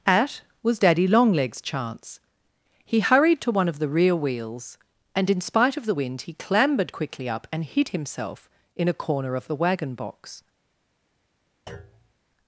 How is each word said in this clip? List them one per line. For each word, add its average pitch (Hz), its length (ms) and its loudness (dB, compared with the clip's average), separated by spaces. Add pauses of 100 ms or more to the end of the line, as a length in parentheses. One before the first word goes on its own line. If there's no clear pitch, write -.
At 202 340 2 (220)
was 226 160 0
Daddy 180 320 4
Longlegs' 190 520 2
chance. - 600 -8 (640)
He 226 160 2
hurried 285 400 4
to 247 100 -2
one 190 160 2
of 151 140 -4
the 151 80 0
rear 175 260 4
wheels. 123 640 -6 (340)
And 190 160 0
in 185 120 2
spite 240 360 0
of 240 100 -6
the 180 120 0
wind 131 240 -4
he 160 140 -14
clambered 226 640 0
quickly 135 360 -6
up 117 240 -6
and 160 100 -4
hid 269 260 0
himself 131 600 -8 (260)
in 170 140 0
a 170 80 -2
corner 135 380 -2
of 127 120 -6
the 147 140 -6
wagon 170 320 0
box. - 500 -12 (2000)